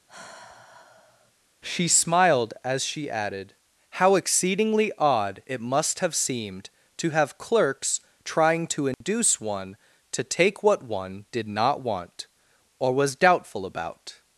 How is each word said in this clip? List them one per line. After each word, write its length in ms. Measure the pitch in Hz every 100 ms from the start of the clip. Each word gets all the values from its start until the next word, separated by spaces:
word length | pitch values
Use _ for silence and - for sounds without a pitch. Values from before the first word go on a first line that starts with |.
| _ - - - - - - - - _ _ _ _ _ _ _
She 220 | - - 170
smiled 640 | - - 175 185 131 110 -
as 180 | 127 135
she 260 | - 156 139
added, 460 | 110 101 98 98 _ _ _ _
"How 240 | - 190
exceedingly 760 | 190 - - 185 190 220 220 220 -
odd 440 | 151 120 101 98
it 160 | - 127
must 380 | 117 139 160 -
have 140 | 180
seemed 560 | - - 123 104 95 - _ _ -
to 140 | 170
have 260 | 156 143 -
clerks 640 | - 226 147 - - - _ _
trying 420 | - - 160 165 165
to 200 | - 139
induce 520 | 127 - 226 214 -
one 380 | 107 98 95 101 _ _ _
to 140 | -
take 360 | 123 - 185 202
what 220 | 208 202
one 420 | 127 101 95 98 107
did 160 | 120 107
not 320 | 104 123 147
want, 480 | 123 95 87 - - _ _ _ _ _
or 140 | 131
was 220 | 131 139
doubtful 500 | 131 185 175 - 104
about!" 540 | 95 - 82 - - - _